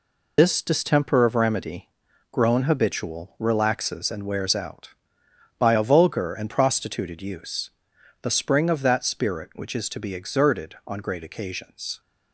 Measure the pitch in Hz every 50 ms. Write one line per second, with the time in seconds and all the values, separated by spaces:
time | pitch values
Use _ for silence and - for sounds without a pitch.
0 | _ _ _ _ _ _ _ - 165 180 - - - - 160 - - - 156 147
1 | 143 - - 127 120 117 117 117 113 113 110 98 - - 82 87 - _ _ _
2 | _ _ _ _ _ _ - 135 117 113 120 127 131 147 156 127 120 101 - -
3 | - 85 80 82 87 - _ _ 110 113 113 107 107 107 104 - - - - 82
4 | 87 - 110 104 101 101 101 98 95 95 - 101 92 82 - _ - - _ _
5 | _ _ _ _ _ _ _ _ _ _ _ _ 123 113 113 110 107 117 135 160
6 | 180 170 - 113 92 82 92 - 107 107 - - 131 131 - - - 104 - -
7 | 98 82 85 82 95 98 95 82 - - - - - - _ _ _ _ _ _
8 | _ - _ _ - 135 - - - - 135 143 160 170 165 143 131 127 123 123
9 | - - - _ 131 104 90 80 80 - _ - 113 - - 120 107 - - 107
10 | 104 101 92 92 95 - - 135 143 147 117 95 80 80 - - _ - 104 101
11 | 95 104 92 87 80 80 - - 104 92 90 - - _ _ - - - - -
12 | _ _ _ _ _ _